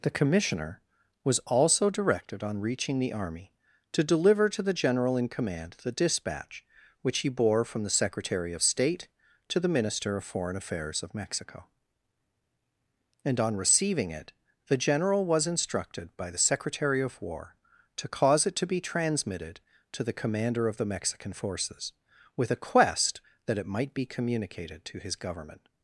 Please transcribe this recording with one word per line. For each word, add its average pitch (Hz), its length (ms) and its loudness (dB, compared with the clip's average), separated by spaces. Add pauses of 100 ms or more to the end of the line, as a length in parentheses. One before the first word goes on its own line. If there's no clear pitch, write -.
The - 100 0
commissioner 139 680 0 (420)
was 131 160 2
also 160 500 4
directed 139 540 -2
on 104 160 -4
reaching 127 400 -2
the 127 140 -2
Army 92 380 -8 (400)
to 165 120 2
deliver 196 460 6
to 202 140 -4
the 190 100 0
general 127 440 2
in 120 120 0
command 87 540 -4
the 127 80 -2
dispatch - 760 -2 (380)
which - 180 0
he 156 80 0
bore 117 360 4
from 110 200 -4
the 101 60 -6
Secretary 95 640 -2
of 82 100 -4
State - 460 0 (400)
to - 120 0
the 180 80 2
minister 110 480 2
of 95 80 -4
foreign 92 320 -4
affairs 80 460 -6
of 87 120 -12
Mexico, - 520 -10 (1600)
and 127 160 2
on 110 160 0
receiving 120 540 2
it 78 220 -12 (360)
the 139 100 4
general 185 480 2
was 160 200 4
instructed 98 680 -4
by 90 140 -8
the 87 80 -8
Secretary 139 640 2
of 127 180 -6
War - 360 -10 (400)
to - 120 -10
cause 147 380 4
it 190 100 -2
to - 100 0
be 180 140 -2
transmitted 139 800 -2 (320)
to - 120 -4
the 113 80 -2
commander 113 560 0
of 104 100 -4
the 110 80 0
Mexican 98 460 -6
forces, - 600 -6 (440)
with 120 140 0
a 123 60 2
quest - 640 2 (240)
that 107 140 0
it 95 80 -4
might 110 260 -4
be 135 140 -4
communicated 104 800 -6
to - 120 -12
his 90 180 -8
Government. 82 540 -10 (140)